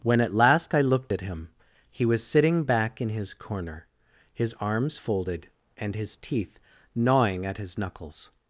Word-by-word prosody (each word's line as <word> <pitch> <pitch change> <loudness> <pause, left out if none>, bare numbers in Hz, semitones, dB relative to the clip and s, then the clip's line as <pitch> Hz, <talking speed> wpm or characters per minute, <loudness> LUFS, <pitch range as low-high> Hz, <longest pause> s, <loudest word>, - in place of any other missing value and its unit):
When 120 0 +4
at 115 -5 +1
last 125 - +6
I 150 - +6
looked 130 -4 +1
at 95 - -1
him 85 -3 -9 0.4
he 120 - -2
was 115 -1 +2
sitting 160 +6 +5
back 120 -3 0
in 115 - -1
his 105 -3 -5
corner, 85 -6 -9 0.5
his 115 -1 -2
arms 110 +9 -1
folded, 95 - -4 0.3
and 105 -1 -5
his 110 -2 -3
teeth - - -5 0.4
gnawing 115 -6 +3
at 95 +1 -5
his 95 -3 -8
knuckles. 90 -6 -7
110 Hz, 170 wpm, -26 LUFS, 95-125 Hz, 0.5 s, last